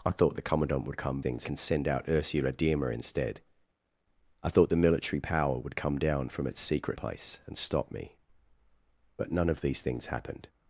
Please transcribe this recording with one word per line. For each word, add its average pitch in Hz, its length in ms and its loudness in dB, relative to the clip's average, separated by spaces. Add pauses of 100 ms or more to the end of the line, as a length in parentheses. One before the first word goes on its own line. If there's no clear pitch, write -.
I 90 60 4
thought 85 260 4
the - 60 -4
Commandant 73 440 2
would 69 120 -6
come 67 240 -4
things 62 280 -4
and 71 100 -4
send 71 300 2
out 67 220 0
Ursula 73 420 2
Dearmer 71 400 2
instead. 60 480 -4 (1000)
I 82 80 -2
thought 87 180 6
the 85 80 2
Military 82 460 4
Power 71 400 0
would 65 160 -10
come 71 240 -2
down 69 300 0
from 69 180 -4
its - 120 -4
secret - 400 -2
place - 540 -6
and - 100 -6
stop - 320 0
me. - 280 -12 (1000)
But - 140 -2
none 85 180 2
of 78 120 0
these 69 200 0
things 62 260 -4
happened. - 420 -8 (200)